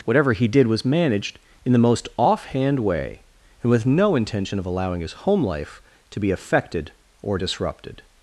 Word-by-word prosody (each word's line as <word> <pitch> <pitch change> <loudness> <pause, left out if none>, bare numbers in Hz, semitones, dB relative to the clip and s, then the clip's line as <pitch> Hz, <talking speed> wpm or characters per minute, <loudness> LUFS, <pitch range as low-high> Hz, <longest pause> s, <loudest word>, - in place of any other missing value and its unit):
Whatever 135 +1 +4
he 120 +2 +1
did 135 +3 +5
was 110 +1 -1
managed 130 -7 0 0.3
in 125 - +3
the 120 - +6
most 120 -1 +3
offhand 140 -10 +1
way 105 -4 -3 0.4
and 120 - 0
with 120 -2 +3
no 180 +10 +4
intention 100 -4 -2
of 95 - -5
allowing 90 -1 -4
his 80 - -8
home 200 +1 +1
life - - -6 0.3
to - - -9
be - - 0
affected - - -2 0.3
or - - -3
disrupted. - - -5
120 Hz, 175 wpm, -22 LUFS, 105-140 Hz, 0.4 s, the